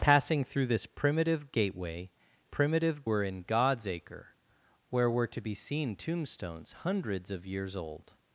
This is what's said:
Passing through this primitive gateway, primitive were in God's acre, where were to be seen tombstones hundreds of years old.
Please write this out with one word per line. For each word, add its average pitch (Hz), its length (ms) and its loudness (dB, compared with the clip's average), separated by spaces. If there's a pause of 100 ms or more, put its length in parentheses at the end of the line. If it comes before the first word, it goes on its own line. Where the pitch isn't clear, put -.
Passing 147 420 6
through 135 220 0
this 117 220 0
primitive 151 640 0
gateway, 90 580 -2 (340)
primitive 151 640 0
were 107 180 2
in 95 240 -2
God's 120 400 2
acre, 87 480 -8 (540)
where 123 200 4
were 120 180 2
to - 120 -6
be 107 140 -4
seen 143 420 -2
tombstones 113 800 -6 (100)
hundreds 107 480 -2
of 92 140 -6
years 95 280 -4
old. 80 380 -8 (240)